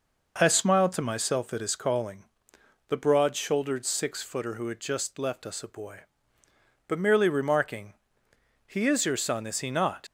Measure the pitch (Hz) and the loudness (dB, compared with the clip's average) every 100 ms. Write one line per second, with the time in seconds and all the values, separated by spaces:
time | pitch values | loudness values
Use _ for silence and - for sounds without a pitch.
0 | _ _ _ - - - 185 190 185 180 | _ _ _ 2 4 4 4 4 4 0
1 | 127 113 - 135 117 113 107 - 135 123 | -4 -4 -2 -2 -2 -6 -4 -2 0 0
2 | 110 98 - _ _ _ _ _ _ 139 | -2 -12 -20 _ _ _ _ _ _ 0
3 | 147 143 147 131 - 143 139 131 - - | 4 6 4 0 0 0 0 -4 -2 -2
4 | 151 - - 131 117 110 117 110 - 139 | -4 -6 -8 -6 -6 -6 -6 -6 -6 -4
5 | - - 135 - 107 - - - 104 98 | -4 -4 -6 -6 -10 -12 -12 -12 -14 -16
6 | _ _ _ _ _ _ _ _ - 160 | _ _ _ _ _ _ _ _ -6 0
7 | 202 214 196 143 139 151 - 110 104 _ | 4 6 4 2 2 2 2 -6 -12 _
8 | _ _ _ _ _ _ _ 190 240 294 | _ _ _ _ _ _ _ 0 2 2
9 | 165 135 - 113 110 107 131 139 175 - | 0 0 -2 -2 -4 -6 -4 0 -2 -2
10 | - | -16